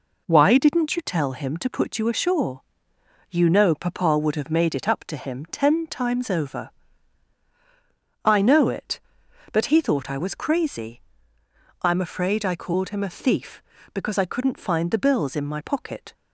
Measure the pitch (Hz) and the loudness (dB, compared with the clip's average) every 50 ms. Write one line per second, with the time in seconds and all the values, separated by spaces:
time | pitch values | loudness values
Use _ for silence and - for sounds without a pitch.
0 | _ _ _ _ _ - 165 156 147 175 233 269 - 294 - 339 320 - - 339 | _ _ _ _ _ 4 6 6 8 8 6 6 4 4 4 2 0 0 -4 -6
1 | - - - 170 147 135 131 - 143 131 151 170 - 247 - - - - - - | -6 -2 -2 0 0 -2 -4 -4 -6 -6 -6 -4 -6 -6 -4 -4 -4 -4 -4 -4
2 | 214 233 226 - - 349 370 339 220 139 127 - _ _ _ _ _ _ _ _ | -4 -2 -2 -2 -2 -2 0 0 -2 -4 -6 -10 _ _ _ _ _ _ _ _
3 | _ _ _ _ _ _ - 170 175 165 170 202 208 185 156 _ - 175 - - | _ _ _ _ _ _ 0 2 4 4 6 6 4 4 2 _ -2 -6 -4 0
4 | 185 165 151 151 151 156 147 156 135 - 156 165 170 165 - 131 - 208 226 - | 2 2 2 2 0 0 -2 -2 -4 0 0 2 2 0 0 -2 -2 -2 -2 -2
5 | - - 165 131 - 143 123 127 156 _ - - 277 285 311 330 330 - - - | -4 -12 -10 -8 -8 -8 -8 -8 -10 _ -4 0 2 2 2 2 -2 -6 -6 -4
6 | 247 240 247 247 247 - 190 165 147 135 - 127 113 - _ _ _ _ _ _ | -4 -2 -2 -2 -2 -2 0 -2 -2 -2 -6 -8 -10 -10 _ _ _ _ _ _
7 | _ _ _ _ _ _ _ _ _ _ _ _ _ _ _ _ _ _ _ _ | _ _ _ _ _ _ _ _ _ _ _ _ _ _ _ _ _ _ _ _
8 | _ _ _ _ _ 214 214 202 196 226 285 311 254 139 120 - _ - - - | _ _ _ _ _ 2 4 4 6 6 6 6 4 2 0 -4 _ -12 -14 -14
9 | _ _ _ _ _ _ _ - - - - - - - 294 320 - - 156 139 | _ _ _ _ _ _ _ -20 -20 -2 -2 -2 0 4 2 2 4 2 -2 -2
10 | 127 - 139 139 165 196 - - - - 311 349 339 285 - - 110 113 117 - | -2 -4 -6 -4 -4 -6 -6 -6 -2 -2 0 0 0 -2 -4 -8 -10 -10 -12 -16
11 | _ _ _ _ _ _ _ _ _ _ _ _ _ _ _ _ - 175 175 180 | _ _ _ _ _ _ _ _ _ _ _ _ _ _ _ _ 0 0 0 0
12 | 180 - - - 180 185 208 220 - 190 180 170 - - 185 185 185 - - 202 | -2 -4 -4 -4 -2 -2 -2 -2 -2 -4 -4 -4 -4 -2 -2 -2 -2 -2 -4 -6
13 | 202 185 - - - 269 208 131 - - - - _ _ _ - - - _ 196 | -6 -6 -8 -2 0 2 2 2 -2 -10 -20 -20 _ _ _ -20 -20 -10 _ -6
14 | - - 196 - 190 180 - 254 240 269 - - - - 175 160 170 175 226 196 | -6 -2 -2 -2 -2 -2 -4 -2 -2 -2 -2 -2 -2 0 0 0 2 0 -2 2
15 | - 277 277 226 156 131 - 151 143 143 151 151 - - 294 254 _ - 123 - | 2 2 2 2 0 -2 -2 -4 -4 -4 -6 -6 -4 -4 -6 -6 _ -10 -12 -12
16 | _ - _ _ _ _ | _ -18 _ _ _ _